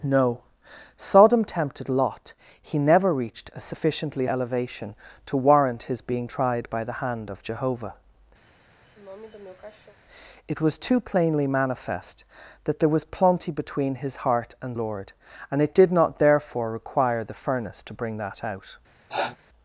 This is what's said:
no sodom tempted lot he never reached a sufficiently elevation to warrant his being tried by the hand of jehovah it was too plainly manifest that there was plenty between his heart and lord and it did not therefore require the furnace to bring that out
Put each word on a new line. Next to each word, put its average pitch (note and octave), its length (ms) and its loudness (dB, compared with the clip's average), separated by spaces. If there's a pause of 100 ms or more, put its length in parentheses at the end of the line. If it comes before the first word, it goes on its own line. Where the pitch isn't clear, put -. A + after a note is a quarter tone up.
no C3+ 420 2 (520)
sodom G#3+ 480 6
tempted C#3+ 420 -4
lot C3 460 -2 (260)
he - 200 -4
never E3 340 4
reached B2 400 -6
a - 80 -10
sufficiently D3 640 -2
elevation B2 720 -4 (320)
to C#3+ 100 -2
warrant C3+ 460 4
his B2 180 -4
being B2 260 -4
tried A#2+ 440 -2
by A2+ 160 -4
the A#2 180 -8
hand A#2 260 -6
of G2 140 -12
jehovah A#2 520 -6 (2500)
it C#3+ 120 -6
was D#3 180 2
too B3 220 2
plainly D#3+ 460 0
manifest C3 760 -4 (400)
that D3+ 160 -4
there D#3+ 80 4
was D3+ 160 2
plenty F3+ 480 0
between C#3 440 -4
his C3 280 -6
heart A#2+ 380 0
and B2 140 -8
lord G#2+ 380 -6 (360)
and C#3 100 0
it D3+ 140 2
did F#3 160 8
not E3+ 280 2
therefore D3 520 2
require A#2 540 -2
the - 100 -12
furnace A#2+ 500 -6
to - 100 -12
bring A2 240 -6
that G2+ 260 -8
out G2+ 340 -10 (880)